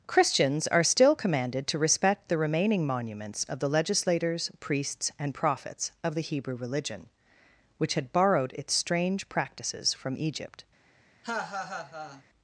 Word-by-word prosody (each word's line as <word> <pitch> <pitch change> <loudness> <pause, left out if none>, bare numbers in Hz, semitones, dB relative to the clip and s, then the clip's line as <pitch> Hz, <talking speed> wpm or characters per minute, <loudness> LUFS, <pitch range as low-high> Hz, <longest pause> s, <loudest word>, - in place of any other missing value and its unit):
Christians 155 - +4
are 170 0 +5
still 260 - +7
commanded 135 - -2
to 165 - 0
respect 190 +6 +3
the 170 - +1
remaining 160 +4 +1
monuments 110 -5 -4
of - - -8
the 145 - -1
legislators, 170 +1 +1
priests, 140 -1 -2
and 145 -2 -5
prophets 140 -2 -2
of 165 -2 -2
the 165 - -1
Hebrew 140 -4 -5
Religion, 125 - -6 0.7
which 155 - 0
had 140 -6 -4
borrowed 180 -8 +3
its 145 -1 -4
strange 180 +3 0
practices - - -1
from 130 -1 -7
Egypt. 155 -2 -7
155 Hz, 130 wpm, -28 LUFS, 135-175 Hz, 0.7 s, still